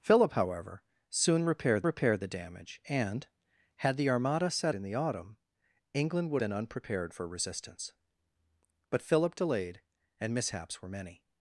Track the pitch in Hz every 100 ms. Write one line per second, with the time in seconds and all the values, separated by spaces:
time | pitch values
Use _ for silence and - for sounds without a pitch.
0 | - 226 214 - 92 87 - 90 _ _
1 | _ - - 165 170 156 139 107 165 -
2 | 127 104 98 92 87 90 87 - - 139
3 | 101 113 - _ _ _ _ _ 135 135
4 | 139 123 131 156 175 - 165 101 98 113
5 | 160 101 90 107 _ _ _ _ _ 139
6 | 156 175 170 143 107 101 113 - - 98
7 | 85 - 87 87 92 87 - - - _
8 | _ _ _ _ _ _ _ _ _ 123
9 | - 160 170 - 175 113 90 87 _ _
10 | _ _ 110 120 - 98 82 - 92 98
11 | 90 87 _ _